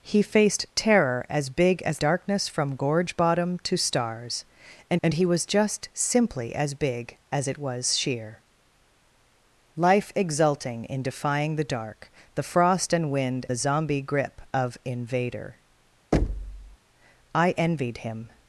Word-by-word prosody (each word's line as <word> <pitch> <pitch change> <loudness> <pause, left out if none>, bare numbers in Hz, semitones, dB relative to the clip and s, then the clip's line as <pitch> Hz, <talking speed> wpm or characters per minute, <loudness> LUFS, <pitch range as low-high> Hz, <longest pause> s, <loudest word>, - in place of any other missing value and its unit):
He 210 0 +3
faced 210 -1 +4
terror 150 - +4
as 150 -2 -2
big 175 +6 +3
as 155 -1 -2
darkness 180 +6 +1
from 140 -4 -3
gorge 155 +6 0
bottom 175 +1 +2
to 185 - -1
stars, 120 -7 -1 0.5
and 175 -1 +1
and 165 -2 +2
he 185 +4 +3
was 175 -3 +2
just 210 0 +1
simply 210 - +1
as 145 -1 -2
big 125 -4 -4
as 140 -1 -1
it 135 - -4
was 125 -3 0
sheer 115 -5 -3 1.3
life 185 +5 +4
exulting 145 - 0
in 135 -1 -6
defying 145 +3 -1
the 155 0 -1
dark, 110 -7 -8 0.2
the 145 - -2
frost 175 +4 +3
and 165 -4 +1
wind 130 -2 -2
the 125 - -1
zombie 145 +2 0
grip 140 0 -3
of 125 -3 -1
Invader. 125 -1 -5 1.8
I 170 +3 +4
envied 160 -9 -1
him. 115 -1 -10
145 Hz, 135 wpm, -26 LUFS, 130-175 Hz, 1.8 s, faced